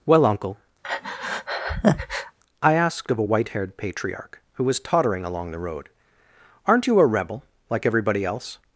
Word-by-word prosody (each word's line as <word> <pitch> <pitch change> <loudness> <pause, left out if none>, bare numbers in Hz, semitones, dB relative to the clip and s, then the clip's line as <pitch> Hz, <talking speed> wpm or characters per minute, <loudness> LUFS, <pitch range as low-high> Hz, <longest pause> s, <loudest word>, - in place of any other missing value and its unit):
"Well, 160 -1 +8
Uncle," 100 -1 0 2.0
I 155 - +7
asked 170 +1 +1
of 125 - 0
a - - +2
white 110 +2 +1
haired 95 -3 -6
patriarch, 100 -4 -7
who 130 - -2
was 130 0 +1
tottering 105 - +1
along 85 -1 -6
the 80 - -9
road, 85 -2 -8 0.8
"aren't 235 +5 +5
you 220 -6 +6
a - - +9
Rebel, 110 -1 -1 0.3
like - - -2
everybody 110 -3 +2
else?" 90 - -6
110 Hz, 150 wpm, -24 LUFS, 95-155 Hz, 2.0 s, a